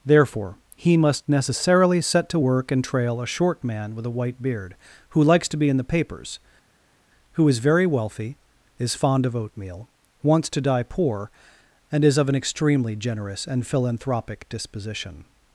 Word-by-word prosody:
Therefore, 120 -9 +4 0.2
he 170 0 +4
must 145 -3 +2
necessarily 175 +6 +4
set 170 +2 +2
to 170 - 0
work 130 -2 +1
and 130 -2 +1
trail 120 -2 -2
a 120 - -6
short 175 +4 -1
man 110 -2 -6
with 115 +1 -10
a 120 - -4
white 125 +1 -5
beard 105 -8 -5 0.3
who 155 -2 +3
likes 170 +3 +5
to 155 - -5
be 150 -1 +2
in 135 - +2
the 130 - 0
papers, 155 +3 -4 0.9
who 160 -2 +4
is 135 -5 +4
very 160 +8 +4
wealthy, 115 - -4 0.4
is 120 -2 -1
fond 135 -4 +1
'of 120 -1 -3
oatmeal, 105 0 -10 0.3
wants 155 +2 +3
to 145 - -3
die 130 -3 +1
poor, 115 - -3 0.6
and 150 0 +1
is 150 -2 +6
of 145 -2 +3
an 140 - +2
extremely 135 -4 0
generous 105 -3 -6
and 125 -4 -3
philanthropic 120 -4 -3
disposition. 110 -2 -9
130 Hz, 170 wpm, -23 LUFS, 115-150 Hz, 0.9 s, is